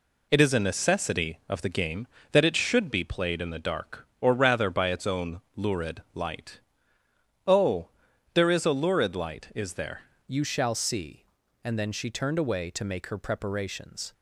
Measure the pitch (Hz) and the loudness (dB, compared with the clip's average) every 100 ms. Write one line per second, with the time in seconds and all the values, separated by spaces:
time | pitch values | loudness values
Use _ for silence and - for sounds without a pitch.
0 | _ _ _ 143 147 127 98 - - 190 | _ _ _ 6 6 6 2 0 2 2
1 | - 90 80 80 - 98 98 87 82 87 | 0 -2 -2 -6 -6 -4 -2 -2 -2 -4
2 | 120 - _ 147 156 156 - 240 180 101 | -10 -16 _ 4 4 0 2 0 2 -4
3 | 85 - 87 85 87 82 85 80 - - | -4 -4 -2 -2 -4 -4 -4 -6 -8 -18
4 | - _ 127 123 131 120 101 87 92 90 | -20 _ 2 4 4 4 2 2 0 0
5 | 104 92 85 85 _ - 101 92 82 82 | -2 -2 -4 -8 _ -6 -4 -2 -4 -8
6 | - 85 85 82 - - _ _ _ _ | -12 -8 -6 -8 -16 -20 _ _ _ _
7 | _ _ _ _ - 196 175 92 87 _ | _ _ _ _ 4 4 4 0 -6 _
8 | _ _ _ 170 170 175 165 139 170 185 | _ _ _ 4 4 4 2 2 0 2
9 | 104 87 82 78 - 110 95 - 80 82 | 0 -2 -6 -8 -10 -8 -6 -6 -8 -8
10 | - _ - 135 147 - 123 113 - 113 | -16 _ -6 -4 -2 -2 -2 0 -2 -4
11 | 76 - _ _ _ _ 117 113 104 104 | -6 -16 _ _ _ _ -4 -2 -2 -4
12 | 123 - 135 165 139 92 85 - 101 92 | -6 -4 -2 0 0 -2 -4 -6 -4 -6
13 | - 101 - 110 104 101 98 - - - | -6 -10 -6 -4 -2 -4 -4 -8 -14 -14
14 | - _ | -14 _